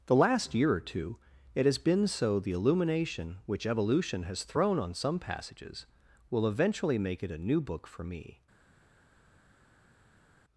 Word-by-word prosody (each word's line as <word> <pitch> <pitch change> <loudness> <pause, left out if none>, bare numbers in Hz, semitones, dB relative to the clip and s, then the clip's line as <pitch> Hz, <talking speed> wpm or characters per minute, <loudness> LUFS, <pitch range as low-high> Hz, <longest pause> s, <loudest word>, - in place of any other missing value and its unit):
The 125 - +6
last 225 - +5
year 140 +7 +5
or 85 - -2
two - - -7 0.4
it 130 - +1
has 140 -1 +5
been 185 +8 +3
so; 110 - +1
the 95 -1 -4
illumination 150 - +1
which 105 +1 -4
evolution 115 - +1
has 95 +2 -6
thrown 195 -3 +2
on 85 -7 -5
some 145 - -1
passages - - -10 0.4
will 110 -2 +1
eventually 150 - +1
make 95 -4 -3
it 100 - -6
a 80 - -8
new 130 - +1
book 145 - -8
for - - -14
me.' 85 -3 -12
115 Hz, 155 wpm, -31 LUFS, -, 0.4 s, The